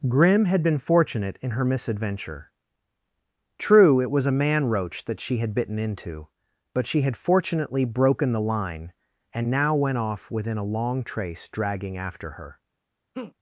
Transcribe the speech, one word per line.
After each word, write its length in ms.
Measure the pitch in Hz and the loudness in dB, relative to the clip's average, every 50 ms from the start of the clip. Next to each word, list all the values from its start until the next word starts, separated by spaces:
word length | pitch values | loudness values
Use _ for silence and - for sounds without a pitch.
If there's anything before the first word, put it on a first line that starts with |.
| - | 0
Grim 380 | 127 120 135 165 180 196 220 220 | 2 4 4 6 6 6 4 4
had 180 | 175 185 185 156 | 2 2 2 2
been 160 | 165 156 139 | 2 0 0
fortunate 580 | - - 165 170 160 - - 113 101 98 90 - | 2 4 4 4 4 2 0 -4 -4 -4 -6 -6
in 100 | - 127 | -6 -6
her 120 | 110 123 131 | -2 0 0
misadventure. 880 | 127 131 127 - - 107 101 110 104 101 95 - 82 78 71 - _ _ _ _ _ _ _ _ _ _ _ _ _ _ _ _ _ _ _ _ _ _ _ | 0 0 0 -2 -4 -4 -2 -2 -4 -4 -6 -8 -10 -12 -12 -14 _ _ _ _ _ _ _ _ _ _ _ _ _ _ _ _ _ _ _ _ _ _ _
True, 420 | - - 208 214 196 160 135 127 | 2 6 8 8 10 8 6 4
it 80 | 127 113 | 2 0
was 160 | 135 143 127 | 0 0 0
a 60 | 139 | 2
man 340 | 131 135 143 147 151 151 143 | 0 2 2 2 2 0 0
roach 400 | 120 110 101 92 87 - - - | 0 0 0 -2 -4 -8 -10 -6
that 140 | - 113 - | -6 -6 -6
she 180 | - - 131 | -4 -4 -2
had 160 | 113 117 110 101 | -2 -2 -2 -2
bitten 240 | 120 117 104 107 | -2 -2 -2 -4
into, 500 | 107 110 110 104 - - 92 78 78 78 _ _ _ _ _ _ _ _ _ _ | -4 -4 -4 -6 -6 -8 -10 -10 -10 -12 _ _ _ _ _ _ _ _ _ _
but 140 | 127 120 | -4 -4
she 140 | - - 151 | 0 0 0
had 140 | 135 135 120 | 0 0 -2
fortunately 680 | - - - 180 190 175 - 175 160 151 - 123 135 131 | -4 0 2 2 2 2 0 -4 -4 -4 -2 -2 -2 -2
broken 460 | 120 110 123 135 131 131 - 143 127 | 0 2 2 4 4 4 2 2 0
the 100 | 117 110 | 0 0
line, 520 | 107 110 110 107 98 90 82 80 82 87 _ _ _ _ _ _ _ _ | 0 0 -2 -2 -4 -4 -6 -10 -12 -14 _ _ _ _ _ _ _ _
and 200 | - 117 117 120 | -8 -4 -4 -2
now 240 | 127 139 143 151 156 | 0 0 0 0 0
went 240 | 147 143 135 131 123 | 0 0 0 0 -2
off 320 | 113 110 107 98 - - | -2 -2 -4 -6 -8 -6
within 260 | 113 110 104 113 110 | -6 -4 -4 -4 -4
a 60 | 107 101 | -4 -4
long 400 | 101 107 110 117 123 127 131 123 | -4 -4 -4 -4 -2 -4 -4 -6
trace 440 | - - 117 98 87 82 - - | -6 -6 -6 -6 -6 -8 -10 -14
dragging 500 | - - 113 107 101 101 92 101 95 95 | -10 -6 -4 -4 -2 -4 -4 -6 -8 -8
after 340 | 92 92 92 - - - 78 | -6 -8 -8 -10 -10 -12 -12
her. 300 | - - 80 71 - _ _ _ _ _ _ _ _ _ _ _ _ 254 247 - _ _ | -12 -12 -16 -16 -16 _ _ _ _ _ _ _ _ _ _ _ _ -14 -14 -14 _ _